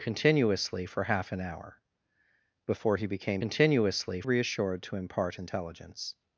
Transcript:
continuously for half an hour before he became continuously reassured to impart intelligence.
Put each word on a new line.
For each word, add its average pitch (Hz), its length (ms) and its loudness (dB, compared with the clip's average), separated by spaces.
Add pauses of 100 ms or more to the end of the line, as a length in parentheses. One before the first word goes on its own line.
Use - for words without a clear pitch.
continuously 110 840 4
for - 160 -4
half 98 280 0
an 95 80 -4
hour 87 400 -8 (840)
before 104 320 2
he 101 80 -4
became 98 380 -2
continuously 107 840 2
reassured 110 600 0
to - 140 -8
impart 92 420 -2
intelligence. 87 760 -8 (240)